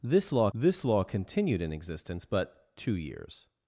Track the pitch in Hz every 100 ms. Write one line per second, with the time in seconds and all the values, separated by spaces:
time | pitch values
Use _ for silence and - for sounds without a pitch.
0 | 120 180 - 127 107 113 156 185 127 104
1 | 92 101 92 202 202 95 82 78 82 78
2 | - 90 - 101 87 _ _ - - 95
3 | 76 50 - - - _